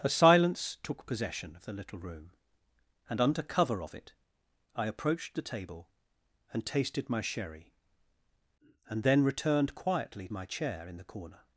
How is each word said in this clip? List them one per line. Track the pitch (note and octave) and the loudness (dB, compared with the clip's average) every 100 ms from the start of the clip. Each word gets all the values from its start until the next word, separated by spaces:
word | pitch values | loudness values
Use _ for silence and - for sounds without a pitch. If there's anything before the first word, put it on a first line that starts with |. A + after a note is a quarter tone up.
A | - | -2
silence | - E3 F3 F3 F3+ - - | 8 10 10 6 0 -8 -10
took | - - | -6 -6
possession | - A#2 G2+ - F2 | -4 -4 -4 -6 -12
of | E2+ | -12
the | - | -10
little | G2+ F#2+ F#2 | -8 -8 -8
room | F2 E2 E2 _ _ _ _ _ _ _ - | -8 -10 -14 _ _ _ _ _ _ _ -6
and, | A#2+ | 2
under | B2 D#3 | 4 2
cover | - - C#3+ G2+ | 0 2 2 0
of | D#2 | -4
it, | - - _ _ _ _ _ _ | -10 -18 _ _ _ _ _ _
I | - A2 | -4 -2
approached | - D3+ E3 - | 0 0 0 -4
the | - | -8
table | - A2 F2+ E2+ E2 _ _ _ _ _ _ | -6 -8 -8 -12 -16 _ _ _ _ _ _
and | A#2 | -6
tasted | - C#3+ C#3 - C3+ | -2 -2 -2 -4 -2
my | A2+ | -2
sherry | - - F2+ D#2 - _ _ _ _ _ _ _ _ _ _ _ - | -2 -6 -8 -10 -20 _ _ _ _ _ _ _ _ _ _ _ -8
and | A2 | 0
then | A#2+ C#3 | 4 6
returned | C#3 C#3 D#3 D3 C#3+ | 4 2 0 2 2
quietly | - - F3+ - G#2 F#2 | -2 -2 -2 -4 -10 -8
my | G2+ F#2 | -8 -8
chair | - D3 E2+ E2+ | -6 -4 -6 -10
in | F2 | -12
the | |
corner. | F#2 G#2+ E2+ F2 _ | -12 -10 -12 -16 _